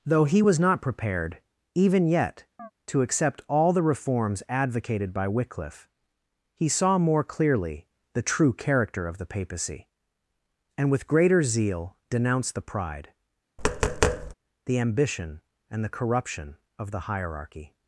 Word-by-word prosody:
Though 155 +1 +5
he 200 +8 +5
was 205 -6 +6
not 185 +2 +4
prepared, 95 -9 -4 0.3
even 185 0 +5
yet, 170 0 0 0.4
to 140 - +1
accept 140 +3 +1
all 155 +5 +4
the 185 0 +2
reforms 120 - 0
advocated 120 -6 -2
by 95 -1 -2
Wycliffe, 120 +4 -5 0.7
he 160 - 0
saw 185 +6 +4
more 155 -3 +3
clearly 95 - -1 0.2
the 120 - -2
true 150 -1 +3
character 110 - -1
of 85 - -9
the 95 - -10
papacy, 90 -3 -6 0.9
and 140 0 +1
with 135 - 0
greater 175 +3 +6
zeal 100 - -1
denounced 125 0 0
the - - -6
pride, 85 -9 -8 1.5
the 125 -1 0
ambition, 105 - -1 0.3
and 110 0 -5
the 105 - -4
corruption 120 - -3 0.2
of 105 -2 -8
the 100 -4 -7
hierarchy. 80 -6 -8
120 Hz, 135 wpm, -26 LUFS, 95-150 Hz, 1.5 s, was